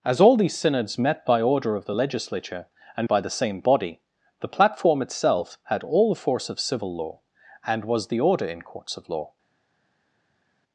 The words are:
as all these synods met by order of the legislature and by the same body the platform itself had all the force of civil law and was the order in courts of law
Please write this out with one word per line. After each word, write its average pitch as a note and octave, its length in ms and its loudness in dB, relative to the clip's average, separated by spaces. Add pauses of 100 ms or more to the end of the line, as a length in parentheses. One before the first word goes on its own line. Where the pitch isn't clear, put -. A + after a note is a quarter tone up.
as B2+ 160 0
all A3+ 160 10
these G3+ 220 0
synods C3+ 400 -2
met C#3+ 300 -2
by A#2 140 4
order A#2+ 340 0
of F#2+ 100 -6
the G#2 80 -6
legislature G#2 760 -4 (280)
and A2+ 140 -4
by G#2 120 2
the F#2 100 -6
same G2+ 300 -4
body G#2 400 2 (400)
the - 80 -8
platform F#3 540 2
itself A2+ 640 -2
had G2+ 180 -4
all G3+ 280 2
the E3+ 100 -4
force B2+ 280 -2
of A2 120 -8
civil G#2 340 -6
law D#2+ 260 -8 (460)
and A2+ 180 -2
was A2 240 -2
the A#2 120 -2
order D#3+ 260 2
in E2+ 160 -8
courts - 340 -14
of - 120 -16
law D#2 240 -6 (1400)